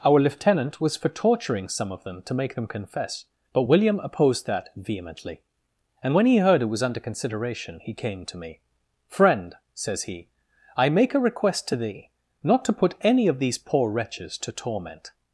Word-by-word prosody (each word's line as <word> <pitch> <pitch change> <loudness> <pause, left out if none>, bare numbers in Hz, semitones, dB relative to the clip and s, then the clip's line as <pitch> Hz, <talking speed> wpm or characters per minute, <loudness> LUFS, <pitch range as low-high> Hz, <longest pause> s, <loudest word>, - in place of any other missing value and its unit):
Our 145 +1 +7
lieutenant 145 +1 +1
was 155 -1 0
for 160 - -1
torturing 220 - 0
some 105 -5 -3
of 95 - -12
them 90 -1 -12
to 130 - -7
make 130 0 -3
them 120 - -5
confess, 105 -3 -7 0.3
but 130 - +3
William 195 - +4
opposed 135 -9 +1
that - - -4
vehemently; 95 -5 -10 0.6
and 130 +3 -1
when 195 +5 +6
he 250 -2 +7
heard 185 -7 +5
it 110 -2 -1
was 115 - -2
under 120 -2 -1
consideration 115 -7 -6
he 115 - -9
came 100 -5 -7
to 90 - -10
me. 80 -3 -14 0.5
"Friend," 105 - +4 0.2
says - - -4
he, 85 -2 -12 0.4
"I 125 +1 +4
make 220 - +4
a 280 - +4
request 210 -6 0
to - - 0
thee 110 - -8 0.3
not 250 +4 +3
to 230 -3 -1
put 185 -2 +3
any 225 -1 +5
of 145 -5 +1
these 130 -2 0
poor 130 -7 0
wretches 115 -1 -6
to - - -7
torment." - - -8
130 Hz, 190 wpm, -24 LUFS, -, 0.6 s, Our